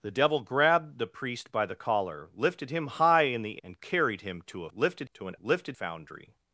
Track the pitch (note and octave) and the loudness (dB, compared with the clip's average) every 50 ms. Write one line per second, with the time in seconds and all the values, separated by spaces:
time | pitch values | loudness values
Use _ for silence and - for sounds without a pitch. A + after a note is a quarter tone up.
0 | - G#2 F#2+ B2+ C#3+ D3+ D3+ C#3+ G#2+ - B2+ C#3 D3 D#3+ E3+ E3+ D#3+ D3+ C#3 A#2+ | -8 -4 2 2 4 4 4 0 -2 -2 2 4 6 6 6 4 2 -4 -6 -8
1 | A#2 A2+ _ - C3+ B2+ B2 A2+ - - - A2 G#2 F2+ F#2+ - - A#2 A2 G#2 | -8 -8 _ -8 -8 -8 -8 -8 -12 -4 0 0 0 0 -4 -6 -2 0 2 2
2 | F#2+ F2 D#2 D2 D2 D#2+ - F#2 B2 F3 F3 - D3 B2 D3 E3 D3+ C3+ - - | 2 -2 -6 -10 -14 -16 -6 0 0 0 0 -2 -10 -6 -4 -4 -4 -6 0 4
3 | D#3+ E3 E3 E3 D3+ C3+ B2 A#2 G#2+ G#2+ - - - F2+ F2 _ - - - F3 | 6 6 6 6 4 2 0 -2 -4 -6 -8 -10 -14 -16 -16 _ -8 -4 0 0
4 | D#3 A#2+ G#2 F#2 - G2 F2+ E2+ - - - F#2 E2+ D#2 _ G#2 C3+ F3+ F3+ - | 2 0 0 -4 -8 -8 -8 -8 -12 -12 -10 -10 -10 -10 _ 0 0 0 0 -4
5 | D3 C3 _ - G2+ F#2 F#2 _ - A2+ D#3+ F3+ - - C3 - G2+ E2+ E2 D#2+ | -14 -14 _ -12 -12 -12 -12 _ -2 -2 -2 -2 -2 -12 -10 -8 -8 -8 -8 -10
6 | D#2 - D2+ - - - _ _ _ _ | -14 -16 -20 -20 -20 -20 _ _ _ _